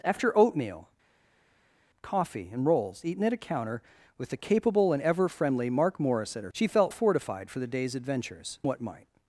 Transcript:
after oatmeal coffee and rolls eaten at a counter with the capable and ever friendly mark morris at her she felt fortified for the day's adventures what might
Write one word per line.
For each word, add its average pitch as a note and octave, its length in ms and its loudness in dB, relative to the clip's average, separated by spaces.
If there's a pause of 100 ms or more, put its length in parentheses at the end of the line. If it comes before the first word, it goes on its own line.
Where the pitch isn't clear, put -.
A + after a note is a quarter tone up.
after G3 340 0
oatmeal C#3+ 520 2 (1120)
coffee A#2+ 500 -4
and B2+ 140 0
rolls G#2+ 380 2
eaten F#3 180 -2
at A#3 100 2
a A#3+ 40 -4
counter A#2 440 -4 (360)
with B2+ 120 -8
the B2+ 80 -6
capable G3+ 560 2
and C#3 80 0
ever E3+ 280 2
friendly C3 400 0
mark D3+ 300 0
morris A#2+ 380 0
at G#2+ 60 -8
her F#2 100 -12
she A3 140 0
felt G3 260 2
fortified B2+ 600 0
for C3+ 100 -8
the B2 80 -4
day's B2+ 280 -4
adventures B2+ 680 -6
what C3 160 0
might G#2+ 260 -10 (220)